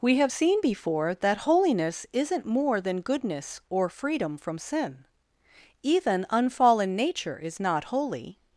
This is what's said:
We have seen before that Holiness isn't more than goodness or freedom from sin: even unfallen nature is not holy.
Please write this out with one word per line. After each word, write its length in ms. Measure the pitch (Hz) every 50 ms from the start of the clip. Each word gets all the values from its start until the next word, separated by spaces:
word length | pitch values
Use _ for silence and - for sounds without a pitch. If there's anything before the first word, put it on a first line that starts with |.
We 160 | 240 247 254
have 160 | 269 285 262
seen 300 | - - 320 339 392 427
before 540 | 403 269 202 - - 165 160 156 156 165 185
that 240 | _ - 202 208 208
Holiness 680 | - 285 320 359 392 349 247 180 160 165 170 - - _
isn't 340 | - 240 294 285 370 302 -
more 340 | - 226 262 285 285 233 196
than 200 | 180 190 185 185
goodness 600 | 175 - 269 285 269 208 160 139 139 - - - _ _
or 200 | 180 190 185
freedom 500 | 175 - - - 285 320 277 196 156 151
from 220 | 147 - 170 160 160
sin: 460 | - - 294 320 285 147 135 131 131 _ _ _ _ _ _ _ _ _ _ - - _ _ _
even 440 | - 269 330 370 - 233 190 185 190 -
unfallen 640 | 220 233 247 254 - - 262 240 233 214 202 190 185
nature 440 | 202 254 339 349 - - 170 143 -
is 200 | 156 165 - -
not 260 | 196 185 165 151 -
holy. 520 | - 240 269 294 269 170 120 120 156 190 _ _ _ _